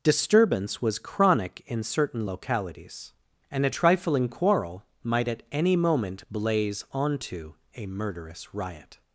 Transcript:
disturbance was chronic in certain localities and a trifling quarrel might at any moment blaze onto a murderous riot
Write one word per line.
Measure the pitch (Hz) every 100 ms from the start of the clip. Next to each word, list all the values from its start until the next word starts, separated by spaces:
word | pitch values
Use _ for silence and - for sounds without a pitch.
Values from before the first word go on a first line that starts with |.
disturbance | - - - 214 220 101 101 -
was | 117 104
chronic | - - 196 143 90 - -
in | 117
certain | 107 - 147 120
localities | 104 92 - 117 92 82 85 - - _ _ _ _
and | 139 139
a |
trifling | - 170 185 175 139 123
quarrel | - 185 185 85 90 _ _
might | 120 117 120
at | 113 _
any | 143 180
moment | 180 170 147 98 95 -
blaze | 107 110 110 104 101 -
onto | 135 147 143 - 87 78 - _ -
a | 101
murderous | 95 107 85 82 82 -
riot | 104 92 85 - - _